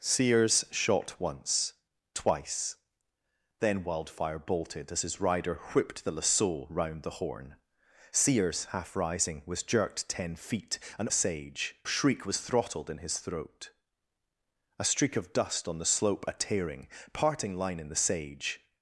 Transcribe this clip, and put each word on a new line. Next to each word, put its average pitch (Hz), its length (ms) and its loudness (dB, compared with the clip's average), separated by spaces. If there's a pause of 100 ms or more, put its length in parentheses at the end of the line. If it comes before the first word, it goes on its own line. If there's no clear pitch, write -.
Sears 117 680 6
shot - 480 2
once, - 560 -2 (400)
twice. - 640 0 (800)
Then 101 240 2
Wildfire 80 560 -2
bolted 80 520 -4
as 85 120 -2
his 85 180 -4
rider 90 320 2
whipped - 500 0
the - 80 -2
lasso 78 600 2
round 80 320 -2
the - 140 -6
horn. 67 400 -6 (560)
Sears, 98 540 2
half - 280 -6
rising, 85 500 -2
was 90 200 -4
jerked - 420 2
ten 85 300 -6
feet. - 420 -6 (200)
An 104 120 -2
sage 73 760 -2
shriek - 400 2
was 95 160 -2
throttled 82 500 0
in 78 60 -6
his 80 220 -6
throat. - 520 -8 (1080)
A 107 40 0
streak - 300 2
of - 180 -2
dust - 360 0
on 82 100 -4
the 85 60 -6
slope - 420 2
a - 60 -2
tearing, 82 560 -2 (240)
parting 131 440 0
line 92 220 -2
in 76 100 -8
the 78 60 -8
sage! 73 680 -2 (200)